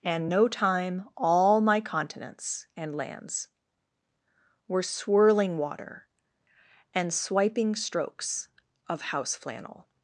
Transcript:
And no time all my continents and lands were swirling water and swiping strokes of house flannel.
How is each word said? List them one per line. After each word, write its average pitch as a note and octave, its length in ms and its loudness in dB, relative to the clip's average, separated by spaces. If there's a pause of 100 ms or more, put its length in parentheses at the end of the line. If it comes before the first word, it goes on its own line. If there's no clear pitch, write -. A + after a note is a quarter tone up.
And E3 280 0
no G#3 180 4
time F#3 600 -2 (100)
all F#3 420 6
my G#3+ 200 4
continents - 840 -8 (100)
and D#3 200 -8
lands - 520 -8 (1200)
were F#3 140 0
swirling G3+ 760 4
water - 500 -8 (840)
and F3+ 180 0
swiping G#3+ 640 0
strokes - 720 -6 (400)
of E3 140 -4
house - 340 -4
flannel. - 500 -14 (180)